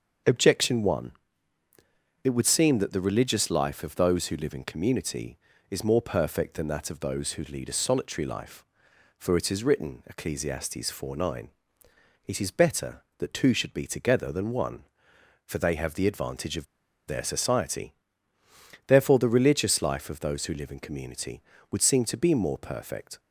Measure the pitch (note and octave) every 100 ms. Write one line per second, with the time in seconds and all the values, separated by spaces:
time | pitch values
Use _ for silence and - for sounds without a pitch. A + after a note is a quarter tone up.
0 | _ _ - B2+ D#3+ - - A#2+ G2 C2+
1 | B1 - _ _ _ _ _ _ _ _
2 | _ _ C3 A#2+ - - D#3+ A#2+ F#2+ F#2+
3 | F#2+ G#2 C3 G#2+ - D#2 C#2+ - D#2+ -
4 | F2+ F2+ - D#2+ D2 C#2 - D#2 G2+ A#2+
5 | - C2+ A#1 - _ _ _ G2 A2 A#2
6 | - F#2+ D2 - D2+ - D2+ D2+ - D2+
7 | C#2+ C2+ C#2+ - D2 C#2+ B1+ - - C3
8 | - - C#2 G#1+ - - _ _ _ _
9 | _ _ - F2 - G2 B2 - D2 B1
10 | - - E2+ C#2+ D2+ C2 - - - -
11 | C2+ C#2+ F2+ B1 G#1+ _ _ _ _ _
12 | _ _ - G2 F#2+ - E3+ - B1 -
13 | _ _ - - C#3 A#2 - - C#2+ D2+
14 | - B2+ C2+ D#2+ G#2 B2 C2 A#1+ - _
15 | _ _ _ _ - F2 F2 D#2+ D#2+ D2
16 | G2 - B1+ C2 D#2+ D#2+ C#2+ _ _ _
17 | - B1+ - D2+ - B2 D2+ - - _
18 | _ _ _ _ _ - - - - C3+
19 | - C3 A#2+ A#2+ C3 - G#2+ - D#2 C#2+
20 | - D2+ D2+ D2 - D2 C#2 C#2 - C#2+
21 | B1+ A#1+ - A#1+ _ - _ G#2 - C3
22 | A#2 A#2+ F3 C#3+ E2 C2 - A#1 - A1
23 | - - _